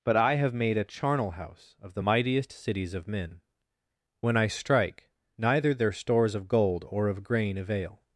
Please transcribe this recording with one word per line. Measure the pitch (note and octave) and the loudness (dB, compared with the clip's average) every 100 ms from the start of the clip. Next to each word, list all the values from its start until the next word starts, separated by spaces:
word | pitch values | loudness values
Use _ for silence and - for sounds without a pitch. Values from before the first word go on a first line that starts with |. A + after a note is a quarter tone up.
But | - A2 | 2 2
I | A#2 | 4
have | C#3+ C#3 | 2 0
made | A#2+ A#2 A2 | 0 0 0
a | |
charnel | G2+ - C#3+ C#3+ G2+ | -2 -4 -2 0 -2
house | F2 - - - _ | -6 -12 -16 -20 _
of | G2+ | -10
the | G2+ | -2
mightiest | G2 A2+ B2 C3 C3+ | 2 2 2 -2 -2
cities | - - F#2+ F2+ | -8 -6 -4 -4
of | F#2 E2+ | -6 -6
men. | G#2 E2 E2+ _ _ _ _ _ _ _ _ | -6 -6 -12 _ _ _ _ _ _ _ _
When | A#2 A#2 | 0 2
I | A2 | 2
strike, | - - C3 F2+ - _ _ _ - | -2 2 2 2 -4 _ _ _ -4
neither | A2+ C#3+ D3 | 0 2 2
their | B2+ A2 | 2 0
stores | F#2 - A#2 A2+ | -2 0 2 2
of | G#2 F#2+ | -2 0
gold | A#2 G2+ F2 - | 2 2 0 -4
or | G2+ G#2 | -2 -2
of | G2 | -2
grain | G2 A#2 G#2 G2 | -2 -2 0 -4
avail. | F#2 G#2 F2+ - _ | -4 -4 -4 -10 _